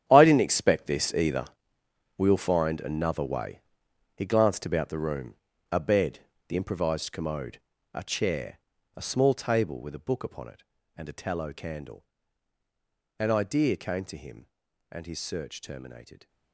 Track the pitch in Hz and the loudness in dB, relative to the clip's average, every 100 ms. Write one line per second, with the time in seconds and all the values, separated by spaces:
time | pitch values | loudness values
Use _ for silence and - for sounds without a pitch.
0 | _ 135 160 143 101 - - 78 - 71 | _ 10 10 8 4 2 2 2 0 -4
1 | - - 80 65 64 _ _ _ _ _ | 0 0 0 0 -8 _ _ _ _ _
2 | _ - 95 98 - 87 80 80 67 78 | _ 0 4 4 4 2 2 -2 -4 -2
3 | 85 80 67 65 52 50 _ _ _ _ | -2 -2 -4 -4 -6 -14 _ _ _ _
4 | _ _ 98 110 110 - 85 80 71 80 | _ _ 0 4 4 2 -2 -2 -2 -4
5 | 78 71 62 - _ _ _ 90 78 104 | -4 -4 -8 -18 _ _ _ -4 2 2
6 | 80 - _ _ _ 90 - 85 82 78 | 2 -4 _ _ _ -6 -4 -2 -2 -2
7 | - - 80 76 62 - _ _ _ - | -6 -6 -6 -6 -8 -14 _ _ _ -12
8 | - - 104 78 55 - _ _ _ - | -8 -4 -2 -2 -8 -16 _ _ _ -14
9 | - 127 135 127 - 113 95 65 71 71 | -6 2 2 2 0 0 0 -6 -10 -10
10 | - 127 - - 58 - _ _ _ - | -4 -4 -4 -10 -14 -18 _ _ _ -14
11 | 73 71 - 85 78 73 85 76 65 50 | -14 -10 -6 -6 -8 -10 -10 -10 -12 -18
12 | _ _ _ _ _ _ _ _ _ _ | _ _ _ _ _ _ _ _ _ _
13 | _ _ 107 110 98 147 147 90 - 92 | _ _ 0 0 0 0 2 0 -4 -6
14 | - 73 69 55 - _ _ _ _ 85 | -6 -14 -14 -18 -20 _ _ _ _ -14
15 | 82 80 - 87 69 - - 67 65 60 | -12 -12 -8 -8 -8 -14 -14 -14 -14 -18
16 | 58 - _ _ _ | -20 -20 _ _ _